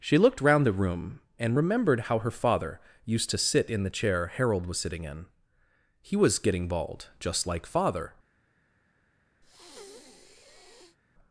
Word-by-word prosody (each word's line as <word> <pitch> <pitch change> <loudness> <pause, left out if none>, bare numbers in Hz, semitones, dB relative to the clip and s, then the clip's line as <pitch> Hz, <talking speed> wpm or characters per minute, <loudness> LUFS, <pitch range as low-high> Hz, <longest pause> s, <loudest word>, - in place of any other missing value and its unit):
She 150 - +4
looked 245 - +5
round 145 0 +6
the 110 - +3
room 90 -2 -4 0.2
and 115 +4 0
remembered 170 - +2
how 115 -2 +1
her 115 +1 -3
father - - -1 0.3
used 115 0 -1
to - - -1
sit - - +3
in 110 -4 -3
the 95 - -4
chair 90 -6 0
Harold 105 -3 -1
was 90 -1 -4
sitting 85 -2 -5
in. 80 +3 -12 0.8
He - - -5
was 200 - +4
getting 95 -5 -1
bald 85 -1 -6
just - - -1
like 85 -1 -5
father. 170 +4 -2
110 Hz, 145 wpm, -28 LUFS, 90-140 Hz, 0.8 s, round